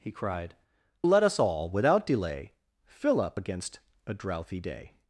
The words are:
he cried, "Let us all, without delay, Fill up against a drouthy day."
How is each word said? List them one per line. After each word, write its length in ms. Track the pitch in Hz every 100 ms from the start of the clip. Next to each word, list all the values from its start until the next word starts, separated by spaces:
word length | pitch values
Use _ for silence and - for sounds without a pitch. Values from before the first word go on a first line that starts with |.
he 100 | 113
cried, 440 | - 107 90 87 - _ _ _ _
"Let 220 | 170 202
us 160 | 208 -
all, 280 | 107 78 85
without 380 | 95 131 202 208
delay, 460 | 123 85 71 69 _ _ _ _
Fill 340 | - 294 220
up 200 | 92 -
against 420 | 95 90 - - _ _
a 80 | -
drouthy 480 | 104 98 85 85 92
day." 360 | 87 60 - _